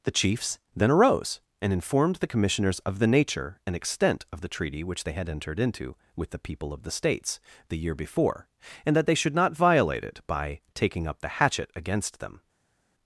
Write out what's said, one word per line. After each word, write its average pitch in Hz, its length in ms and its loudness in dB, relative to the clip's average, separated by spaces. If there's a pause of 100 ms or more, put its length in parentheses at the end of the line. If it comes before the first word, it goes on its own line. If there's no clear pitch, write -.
The - 140 -2
Chiefs - 400 0 (180)
then 104 160 6
arose, 180 500 4 (180)
and 98 140 0
informed 139 440 2
the - 100 -2
Commissioners 98 540 2
of 98 180 -6
the 113 80 4
nature 113 580 0
and 90 100 -4
extent - 560 -2
of 78 100 -10
the 85 80 -8
treaty 76 340 -6
which 87 220 -8
they 85 80 -4
had 90 140 -4
entered 78 320 -6
into 104 380 -4 (180)
with 80 140 -6
the - 160 -10
people 73 260 -8
of 73 120 -10
the 85 80 -10
states, - 500 -4 (280)
the 85 100 -4
year 80 160 -2
before, - 520 -2 (380)
and 151 100 4
that 160 120 4
they 165 80 4
should 147 200 -2
not 170 220 2
violate 117 480 4
it - 220 -12
by 73 340 -4 (140)
taking 87 320 0
up - 160 -6
the - 180 -4
hatchet - 340 2
against 90 440 -4
them. - 240 -14 (640)